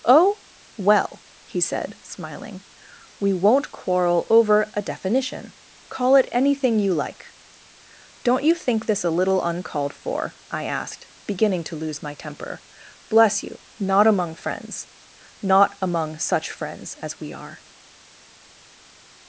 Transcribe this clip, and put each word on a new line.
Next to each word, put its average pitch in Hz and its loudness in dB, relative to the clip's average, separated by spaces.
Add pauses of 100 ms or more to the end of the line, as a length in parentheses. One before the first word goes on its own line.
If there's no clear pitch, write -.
"Oh, 349 6 (380)
well," 202 0 (220)
he - -4
said, - -6
smiling, 165 -12 (560)
"we 202 2
won't 208 4
quarrel 175 0
over 214 4
a 208 -4
definition. 196 -4 (360)
Call 254 2
it 262 4
anything 262 2
you 196 2
like." - -4 (960)
"Don't 247 0
you 320 4
think 226 -2
this 202 0
a 170 0
little 185 2
uncalled 170 -4
for?" - -6 (120)
I 156 -6
asked, 131 -8 (200)
beginning 190 0
to - -10
lose 156 -6
my 151 -8
temper. - -12 (460)
"Bless 220 4
you. - -12 (200)
Not 196 4
among 180 0
friends: - -10 (520)
not 190 4
among 160 -2
such - -2
friends 160 -10
as - -10
we 151 -8
are." 147 -14 (1700)